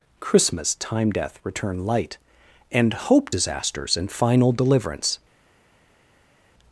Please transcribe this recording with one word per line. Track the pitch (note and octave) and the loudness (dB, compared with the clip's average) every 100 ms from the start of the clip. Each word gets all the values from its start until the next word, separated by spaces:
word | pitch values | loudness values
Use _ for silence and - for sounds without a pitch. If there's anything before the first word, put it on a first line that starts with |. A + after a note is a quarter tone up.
| _ _ | _ _
CHRISTMAS | - G3 - E2 - - | 4 4 4 -2 -6 -6
TIME | - A2 A2 | -4 -2 0
DEATH | F#2 C#2+ - | -2 -6 -8
RETURN | F#2+ - G#2 F#2 | -10 -6 -6 -4
LIGHT | G2 A#2 E2 - _ _ _ _ _ | -2 -2 -4 -12 _ _ _ _ _
AND | B2 A#2 | 0 0
HOPE | - - C#4 C#4+ | -2 2 2 4
DISASTERS | F#2 - C#2 - - C#2 E2 | -4 -4 -4 -6 -8 -4 -4
AND | F#2+ | -4
FINAL | - A#2+ B2 B2 | -2 2 4 4
DELIVERANCE. | B2 C3 C3+ E2 C#2 - - _ _ _ _ _ _ _ _ _ _ _ _ _ _ _ | 2 2 2 0 -6 -6 -6 _ _ _ _ _ _ _ _ _ _ _ _ _ _ _